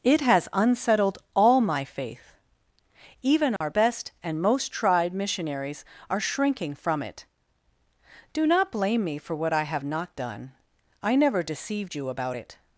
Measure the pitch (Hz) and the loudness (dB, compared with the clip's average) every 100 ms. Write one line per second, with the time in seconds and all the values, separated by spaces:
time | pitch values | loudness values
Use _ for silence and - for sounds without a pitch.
0 | 240 302 262 185 - 190 226 247 - 214 | 4 2 4 4 4 0 2 2 2 2
1 | 196 190 _ - 220 262 214 147 139 - | 2 -2 _ 2 4 4 2 -2 -4 -8
2 | 123 123 - _ _ _ _ _ _ _ | -8 -10 -20 _ _ _ _ _ _ _
3 | - _ 254 302 294 208 151 208 233 233 | -20 _ 0 2 2 -2 -2 2 2 0
4 | - _ 170 156 190 262 - - 208 180 | -14 _ -6 0 2 2 -2 0 2 4
5 | 175 185 196 - 160 139 139 147 - - | 2 -2 -4 -4 -4 -4 -6 -8 -14 -20
6 | - 208 - - 277 269 151 143 - 151 | -6 -4 -4 0 0 0 -6 -4 -2 -2
7 | 110 - - _ _ _ _ _ _ _ | -4 -12 -20 _ _ _ _ _ _ _
8 | _ - _ - 311 349 381 220 196 233 | _ -20 _ -2 2 2 0 0 0 0
9 | 185 147 - 156 160 156 147 151 139 156 | -2 -4 -6 -4 0 0 -2 -4 -2 -4
10 | 175 - 123 107 131 _ _ _ _ _ | -6 -8 -8 -8 -14 _ _ _ _ _
11 | 202 262 294 202 165 151 - 208 190 147 | -2 2 2 2 -4 -8 -6 -8 -6 -6
12 | 131 127 127 127 - - _ | -6 -4 -6 -6 -12 -20 _